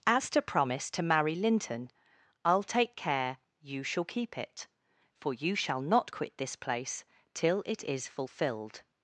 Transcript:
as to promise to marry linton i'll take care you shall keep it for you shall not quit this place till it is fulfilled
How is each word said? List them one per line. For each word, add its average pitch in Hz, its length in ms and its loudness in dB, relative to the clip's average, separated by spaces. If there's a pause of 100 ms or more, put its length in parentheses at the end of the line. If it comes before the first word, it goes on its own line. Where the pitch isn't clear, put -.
as 240 240 2
to 294 100 4
promise 139 500 0
to - 120 -2
marry 160 320 4
linton 175 560 0 (520)
i'll 185 200 4
take 233 320 0
care 131 420 -2 (240)
you 139 220 -6
shall 170 220 0
keep - 320 -4
it - 300 -10 (520)
for 139 140 -2
you 113 220 -2
shall 131 260 -2
not 175 320 2
quit - 260 -8
this - 180 -6
place - 480 -6 (300)
till 180 320 0
it - 180 -4
is 135 240 -4
fulfilled 120 760 -4 (200)